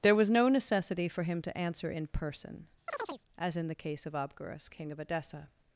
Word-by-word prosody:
There 205 -1 +10
was 215 0 +7
no 235 +2 +8
necessity 200 -9 +4
for 175 +1 -4
him 170 -1 -2
to - - -6
answer 170 -2 -2
in 155 -2 -4
person, 150 -1 -4 0.7
as 175 0 -2
in 165 -1 -1
the 160 - -4
case 150 0 -6
of 155 - -7
Abgarus, 140 +1 -5
king 150 -2 -9
of 150 - -11
Edessa. 150 -2 -5
165 Hz, 200 wpm, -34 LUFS, 150-180 Hz, 0.7 s, There